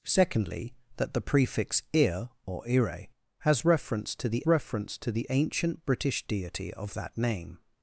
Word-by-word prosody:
Secondly, 115 - +2 0.2
That - - -2
the - - 0
prefix 140 -3 +2
Ir, 120 - +3 0.2
or 90 -2 -7
Ire, 125 -2 +1 0.3
has 150 -2 +3
reference 135 -10 +2
to 120 - -2
the 115 +2 -1
reference 130 -10 +1
to 120 - -3
the 115 +2 -2
ancient 160 +4 +1
British 135 0 0
deity 95 -5 -4
of 105 -1 -8
that - - -7
name. 115 -7 -2
120 Hz, 155 wpm, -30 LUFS, 105-150 Hz, 0.3 s, Ir